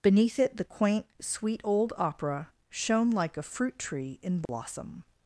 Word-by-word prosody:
Beneath 215 +5 +6
it 260 -2 +3
the 185 - -1
quaint, 210 +3 +1
sweet 220 +1 -2
old 210 +2 +2
opera 150 -2 -2 0.2
shone 225 +1 +3
like 170 -8 0
a - - -4
fruit 250 +11 -3
tree 135 -5 -6
in 180 -1 -1
blossom. 120 -8 -8
200 Hz, 160 wpm, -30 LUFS, 155-225 Hz, 0.2 s, Beneath